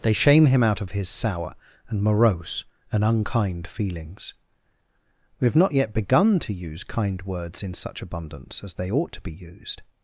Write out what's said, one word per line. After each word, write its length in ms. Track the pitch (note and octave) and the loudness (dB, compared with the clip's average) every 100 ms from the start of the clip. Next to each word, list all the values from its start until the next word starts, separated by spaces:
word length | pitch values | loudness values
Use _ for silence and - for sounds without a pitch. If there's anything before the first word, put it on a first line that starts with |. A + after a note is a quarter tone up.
They 120 | A2+ | 2
shame 340 | A2 C#3+ D3+ D3+ | 4 6 8 8
him 160 | C3 | 6
out 180 | A2+ G#2 | 4 0
of 100 | G2 | -2
his 180 | G2+ F#2+ | -4 -4
sour, 440 | - A2+ F2 D#2+ - _ _ - | -2 -2 -2 -6 -10 _ _ -6
and 140 | G#2 | 0
morose, 640 | G#2 G#2 A2+ F2 - - - _ _ | 2 4 4 2 -6 -8 -8 _ _
and 120 | G#2+ | 0
unkind 640 | G#2+ A2+ G#2+ A#2 G2+ F2 E2+ | 2 2 0 0 0 -4 -8
feelings. 680 | - G2+ E2+ D#2+ F#2+ - - _ _ _ _ _ _ _ _ _ _ | -4 -4 -4 -10 -14 -16 -18 _ _ _ _ _ _ _ _ _ _
We 60 | |
have 100 | B2 | 2
not 180 | D3 F3+ | 4 4
yet 220 | C#3 A#2 | 2 0
begun 460 | A2 G2+ C3 G#3+ F#3+ | -4 2 4 4 2
to 140 | - | 0
use 300 | F#2 E2+ D#2 | -6 -6 -8
kind 380 | - - G2+ F#2 | -6 -2 -2 -2
words 400 | F#2 F2+ E2+ - | -6 -6 -6 -8
in 120 | G2 | -8
such 280 | F2 - - | -6 -8 -10
abundance 600 | F2 E2+ D#2+ C#2+ - - | -8 -8 -8 -12 -12 -12
as 100 | G2 | -10
they 160 | - F#2 | -6 -2
ought 220 | A#2+ - | 0 -2
to 80 | - | -8
be 120 | - | -10
used. 480 | D#2+ F2 - - - - _ | -10 -14 -14 -12 -12 -14 _